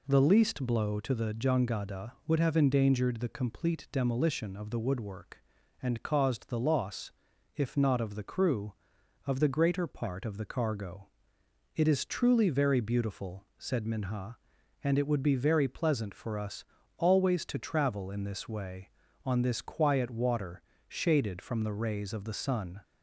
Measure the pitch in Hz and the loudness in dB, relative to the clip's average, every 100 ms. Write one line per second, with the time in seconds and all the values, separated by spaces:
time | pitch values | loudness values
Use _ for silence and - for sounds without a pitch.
0 | - 135 143 214 226 - 123 117 107 107 | 4 4 8 6 4 0 0 2 2 -2
1 | - 120 110 110 131 127 120 110 101 95 | -2 -2 -2 0 2 2 2 -2 -4 -8
2 | 110 - - 160 165 156 143 139 135 127 | -10 -10 0 2 4 4 4 6 4 4
3 | 127 120 117 - 123 - 170 165 - 135 | 0 0 -6 -2 -4 -2 -2 -2 -4 -2
4 | 123 117 160 - 104 98 107 113 117 131 | 0 2 0 -2 -6 -8 -4 -2 -2 -2
5 | 104 92 - - _ _ _ _ 127 120 | -4 -10 -16 -20 _ _ _ _ -4 -2
6 | - 147 135 120 - 120 131 156 98 - | 0 0 2 -2 -4 -2 0 0 -2 -10
7 | - _ _ _ _ - 135 143 139 123 | -16 _ _ _ _ -4 -2 2 2 2
8 | 110 104 101 - 185 113 104 - _ _ | 0 -4 -6 0 2 2 -4 -12 _ _
9 | _ _ - 135 147 135 170 175 175 - | _ _ -4 0 2 4 2 2 -4 -6
10 | 104 90 113 101 104 - 113 104 95 92 | -8 -6 -6 -6 -6 -2 -2 -2 -6 -10
11 | - _ _ _ _ _ _ - 156 143 | -18 _ _ _ _ _ _ 0 2 2
12 | - - 240 240 202 135 143 131 107 120 | -2 0 4 6 4 4 4 2 2 0
13 | 110 - 95 95 _ _ - 123 110 110 | 0 -4 -8 -10 _ _ -4 -2 -2 -2
14 | 95 107 98 120 _ _ _ _ 139 139 | -2 -6 -8 -14 _ _ _ _ 0 2
15 | 143 147 139 131 143 160 135 - 160 127 | 2 2 2 2 2 2 0 0 0 0
16 | 107 - 117 107 104 - - _ _ _ | -4 -6 -6 -4 -6 -10 -18 _ _ _
17 | 175 190 185 180 - 139 - 160 139 101 | 2 4 4 0 -2 -8 -4 0 0 -2
18 | 95 101 101 95 - 107 95 92 92 _ | -6 -4 -4 -6 -6 -6 -6 -10 -14 _
19 | _ _ 135 123 123 117 - - 151 139 | _ _ -2 0 0 -2 -8 0 2 2
20 | 123 113 123 117 92 90 _ _ _ - | 0 -2 0 0 -4 -10 _ _ _ -4
21 | - 151 113 90 - 117 110 104 113 104 | 2 2 2 -6 -4 -2 -2 -2 -2 -2
22 | 101 110 104 104 - 120 90 98 - _ | -4 -6 -6 -6 -2 -2 -4 -10 -16 _